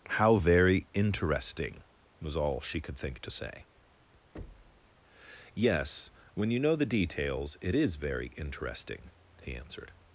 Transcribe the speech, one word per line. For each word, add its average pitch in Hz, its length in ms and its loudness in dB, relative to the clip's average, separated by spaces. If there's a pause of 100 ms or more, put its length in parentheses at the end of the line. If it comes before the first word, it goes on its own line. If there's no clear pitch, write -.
"How 110 300 6
very 90 580 6
interesting!" 82 880 -2 (380)
was 78 140 -6
all 76 240 0
she - 200 -6
could - 180 -10
think 67 220 -8
to - 120 -8
say. - 360 -6 (1900)
"Yes, 95 560 0 (240)
when 107 160 0
you 120 80 0
know 151 160 2
the 147 100 2
details, 73 760 -2
it 92 160 0
is, 127 220 2
VERY 67 400 -4
interesting," - 760 -8 (320)
he 64 140 -8
answered. - 380 -12 (200)